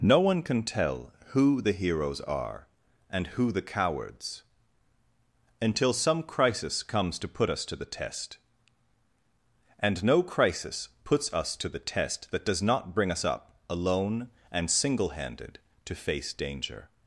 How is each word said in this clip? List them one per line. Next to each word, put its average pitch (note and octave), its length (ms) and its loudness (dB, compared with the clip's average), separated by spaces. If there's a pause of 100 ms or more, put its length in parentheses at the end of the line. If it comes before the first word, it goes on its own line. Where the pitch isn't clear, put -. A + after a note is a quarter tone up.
No B2 160 8
one F#3 220 4
can B2 220 -2
tell C#2 480 -2 (220)
who C#3 280 4
the G#2 140 2
heroes D#2+ 480 0
are, A1+ 460 -6 (420)
and F#2 160 -2
who B2 260 0
the F#2+ 80 0
cowards, E2 840 -4 (1160)
until A#2 320 2
some D#3+ 300 2
crisis - 600 0
comes F#2+ 360 0
to - 100 -6
put A2 220 0
us D2 160 -4
to - 100 -8
the - 80 -10
test. - 540 -10 (1400)
And G2 240 2
no C#3 200 6
crisis - 680 0 (160)
puts - 300 0
us D#2+ 240 -2
to - 100 -6
the - 160 -8
test - 480 -4
that - 140 -2
does F#2 160 0
not G2+ 320 0
bring F#2+ 180 2
us F2 140 -4
up, C2+ 320 -4 (120)
alone F#2+ 600 0 (240)
and F2 180 -2
single A2+ 400 2
handed, B1 480 -10 (280)
to F#2 100 -6
face - 360 -4
danger. C#2 580 -8 (160)